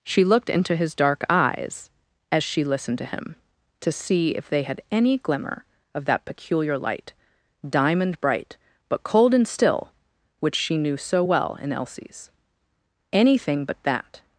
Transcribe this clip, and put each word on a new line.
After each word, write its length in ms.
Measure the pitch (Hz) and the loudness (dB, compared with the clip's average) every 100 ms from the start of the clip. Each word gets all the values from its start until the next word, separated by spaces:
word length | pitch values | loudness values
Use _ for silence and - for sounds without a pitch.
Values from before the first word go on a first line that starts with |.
She 200 | - - | 0 2
looked 260 | 185 233 - | 4 4 2
into 260 | 170 185 | 0 0
his 200 | 165 165 | 0 -2
dark 280 | - 143 143 - | 2 0 2 0
eyes, 600 | 175 135 - - - - _ _ _ _ | 2 2 0 -8 -10 -20 _ _ _ _
as 120 | 156 | -2
she 200 | - - | 0 -2
listened 340 | 143 135 - 123 | -2 -2 -4 -6
to 60 | |
him, 300 | 131 - - 165 _ _ _ _ | -6 -8 -10 -16 _ _ _ _
to 100 | 165 | -4
see 440 | - - 180 160 | -4 -2 0 0
if 140 | - - | -2 -2
they 140 | 147 | -4
had 180 | 131 135 _ | -2 -8 _
any 260 | 214 240 269 | 0 2 0
glimmer 480 | - 143 - - _ _ _ | -2 -4 -4 -10 _ _ _
of 120 | 147 | -6
that 200 | 139 127 | -2 -2
peculiar 520 | - - - 165 151 139 | -4 -14 -4 -2 0 -2
light, 360 | 113 101 - _ _ _ _ _ 143 | -4 -8 -12 _ _ _ _ _ -2
diamond 520 | 143 139 175 185 165 | 0 2 2 0 0
bright, 360 | 139 120 - - _ _ _ | 0 -2 -4 -20 _ _ _
but 140 | - | -6
cold 300 | - 214 240 | 2 4 6
and 140 | 254 226 | 4 2
still, 440 | - 190 - - _ _ _ _ _ | 2 2 2 -6 _ _ _ _ _
which 160 | 156 | -2
she 220 | - - 160 | -2 -2 -2
knew 200 | 147 139 | 0 -4
so 260 | - 180 | -2 0
well 360 | 180 165 - - | 2 2 0 -6
in 120 | 143 | -6
Elsie's. 580 | 123 127 - - - - _ _ _ _ _ _ _ _ | -6 -6 -10 -18 -20 -20 _ _ _ _ _ _ _ _
Anything 540 | 190 247 269 - 143 139 | 4 6 4 0 -2 -4
but 160 | - | -4
that! 380 | 139 123 - - _ | -2 -2 -6 -20 _